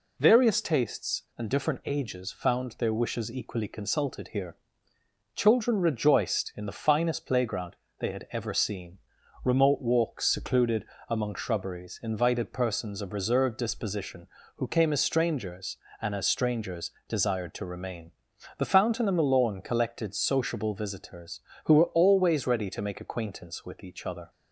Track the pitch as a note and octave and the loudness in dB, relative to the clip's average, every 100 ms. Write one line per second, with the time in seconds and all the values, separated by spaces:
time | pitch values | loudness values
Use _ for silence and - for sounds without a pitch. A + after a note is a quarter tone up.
0 | _ _ D3 A#3+ A#3+ - - D3+ A#2 - | _ _ 6 8 6 2 0 0 0 -4
1 | - - _ - A2 C3+ - - - C#3+ | -8 -8 _ -8 -2 0 0 -4 -2 -2
2 | A#2+ F#2 F#2 - C3 B2 B2+ - A2+ A2 | -4 -8 -10 -2 0 0 -4 -2 0 2
3 | A#2 - A2 C3 - A#2 G#2 - G2+ - | 0 -2 -4 -6 -4 -4 -4 -4 -4 -2
4 | C#3+ - F2+ G#2 F2+ - _ _ _ _ | -2 -4 -6 -4 -6 -12 _ _ _ _
5 | _ _ _ - G#3 A#3+ A3+ G#3+ F3 B2 | _ _ _ 2 4 6 2 2 2 4
6 | D3+ C3 F#2 - - - G#2 - - D3 | 4 6 4 -4 -6 -6 -8 0 2 2
7 | E3+ D3+ - B2+ A#2+ F#2+ F2 - _ _ | 2 -4 0 0 2 -4 -6 -12 _ _
8 | A2 F#2+ - A#2 G#2 - - G2 F2 G2 | -4 -4 -6 -6 -4 -2 -2 -4 -8 -18
9 | _ _ _ - B2+ B2+ C#3 C#3+ A#2 B2 | _ _ _ -4 2 4 4 4 2 2
10 | A2+ - - - - B2+ A#2+ A2 - - | 2 -2 -4 -2 0 2 2 0 -4 -20
11 | - A2+ G#2+ G#2 - G#2+ F#2+ F2 F2+ - | -4 -2 -2 -4 -2 -2 -2 -8 -10 -8
12 | A2+ G#2+ A#2+ B2 A2 - A#2+ - A2 G2 | -4 2 2 2 -2 0 0 0 -6 -6
13 | F#2+ G2+ G2 B2 C3 A2+ A#2+ - G#2+ G#2 | -4 -4 0 2 2 0 -6 -4 -4 -4
14 | - F2 E2+ - - - B2+ E3 D#3+ D3 | -6 -12 -18 -20 -20 -8 -2 2 2 2
15 | - D#3+ E3+ D3 G2 F2+ - - _ - | 0 2 2 0 -4 -8 -12 -12 _ -8
16 | G#2 G2+ - - B2 A#2+ G2+ F2 - _ | -4 -2 -2 0 0 0 -4 -6 -8 _
17 | _ G#2+ G2+ F#2+ F2 - F#2 F2+ F#2 E2+ | _ -2 0 -2 -4 -6 -8 -6 -6 -8
18 | E2 _ _ _ - - - F#3+ A3 A#3 | -14 _ _ _ -20 -6 4 4 4 0
19 | G#3+ F3+ C#3+ C3 A#2+ G2 - A#2 - - | 0 2 4 4 2 -2 -2 0 0 -2
20 | G#2 - - C3+ B2 A2 G#2+ G2+ G#2 F#2+ | -6 -4 0 0 0 -2 -4 -4 -6 -6
21 | - E2+ E2+ - _ - - D#3 F3+ E3+ | -12 -14 -14 -16 _ -8 4 6 6 4
22 | F#3 G3 F3+ D3+ C3+ A#2 G2+ - G#2 G2+ | 4 4 4 2 0 0 -2 -2 -4 -6
23 | - A#2+ A2 - F2 - - F2+ F#2 - | -6 -4 -4 -6 -12 -12 -10 -10 -12 -8
24 | - F2 E2+ _ _ | -8 -8 -12 _ _